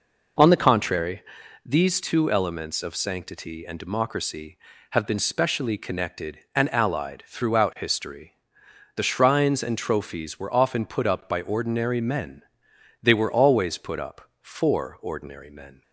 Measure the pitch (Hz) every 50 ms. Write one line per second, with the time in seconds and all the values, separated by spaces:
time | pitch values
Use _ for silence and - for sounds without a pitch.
0 | _ _ _ _ _ _ _ - 147 165 180 - - 139 120 107 - - 95 87
1 | 82 87 95 - _ - - - - - - - _ - 123 165 180 185 - -
2 | - - - 160 156 156 107 101 92 87 85 82 80 78 - - - 85 - -
3 | - 101 92 92 90 - 85 - - 85 82 80 82 85 82 80 82 87 101 113
4 | 110 - - 95 - - - 78 78 78 - _ - - - - _ _ - 120
5 | 107 - 107 101 - - - - 160 160 - - 135 117 107 101 - - 92 90
6 | 90 82 _ - 82 78 78 - _ _ _ 139 139 143 - 120 113 101 82 76
7 | 71 69 69 - - _ - - 127 113 110 113 107 92 - - 90 80 - -
8 | - 76 69 71 78 - _ _ _ _ _ _ _ - - - - _ _ -
9 | 101 - - - 131 131 143 143 143 143 143 131 - 120 117 - - - 113 107
10 | 98 - - 85 80 78 - _ 95 - - 123 131 - - 117 107 - - -
11 | 123 107 92 90 - _ 87 87 87 95 104 113 117 117 117 117 117 120 123 120
12 | 117 117 143 143 87 69 67 69 _ _ _ _ _ _ _ _ _ _ _ _
13 | - 120 117 104 110 104 - 117 131 143 131 110 92 85 - - - - 82 73
14 | 69 67 - - - _ _ _ _ - - - 165 151 110 80 67 - - -
15 | - 90 80 73 73 71 69 69 69 73 73 71 69 69 67 67 _ _